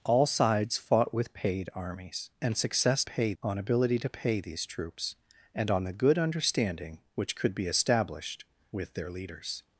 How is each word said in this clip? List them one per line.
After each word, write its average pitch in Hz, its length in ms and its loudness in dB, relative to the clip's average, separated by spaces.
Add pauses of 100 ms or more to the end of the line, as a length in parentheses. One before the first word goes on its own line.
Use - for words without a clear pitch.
All 127 220 6
sides 110 520 2
fought - 360 2
with 117 200 -2
paid 95 400 -2
armies, 90 580 -10 (100)
and 117 160 0
success - 480 2
pay 110 380 0
on 101 160 -2
ability 120 420 2
to 135 100 -4
pay 110 300 -2
these 82 260 -8
troops, - 500 -8 (380)
and 104 180 0
on 92 140 2
the 92 80 -6
good 135 240 4
understanding 104 840 0 (140)
which - 220 -2
could 101 180 0
be 98 120 -2
established 87 800 0 (280)
with 92 220 -6
their 87 160 -6
leaders. 87 540 -10 (160)